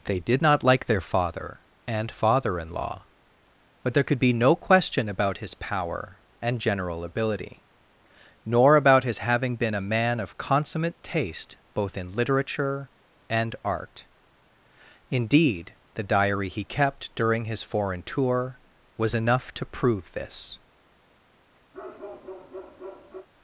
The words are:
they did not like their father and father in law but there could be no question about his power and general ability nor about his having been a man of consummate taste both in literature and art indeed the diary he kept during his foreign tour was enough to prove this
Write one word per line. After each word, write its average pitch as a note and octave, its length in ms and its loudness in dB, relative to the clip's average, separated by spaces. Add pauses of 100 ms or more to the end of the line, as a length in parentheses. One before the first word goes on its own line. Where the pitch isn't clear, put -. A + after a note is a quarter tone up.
they G2 140 -2
did B2 220 0
not D3 240 4
like B2+ 220 4
their G2+ 160 2
father E2+ 580 -4 (260)
and A2+ 240 -4
father A2 480 2
in D#2+ 120 -8
law - 360 -8 (800)
but A#2+ 100 -2
there C#3 100 4
could C3 160 0
be B2 120 4
no A#2+ 240 4
question F#3 520 2
about G2 300 -2
his - 160 -8
power F2 680 -6 (200)
and A#2+ 200 -2
general F2+ 440 -2
ability G#2+ 580 -4 (840)
nor B2 300 8
about C3+ 280 6
his A#2 140 -2
having A#2+ 380 0
been A2+ 180 -2
a G2+ 80 -2
man A#2 380 0
of - 180 -8
consummate D#3+ 640 -2
taste - 560 -6 (160)
both G2+ 240 -2
in F#2 180 -8
literature C3+ 760 -2 (380)
and A2+ 260 -2 (100)
art - 400 -6 (1040)
indeed B2 640 2 (200)
the G#2+ 100 -6
diary G2+ 440 2
he G2 160 -6
kept - 500 -4
during A2+ 300 0
his A2 180 -6
foreign F#2+ 400 -2
tour B2+ 560 -2 (380)
was A2 180 2
enough A#2 380 2
to - 140 -8
prove A2+ 460 0
this - 480 -8 (2750)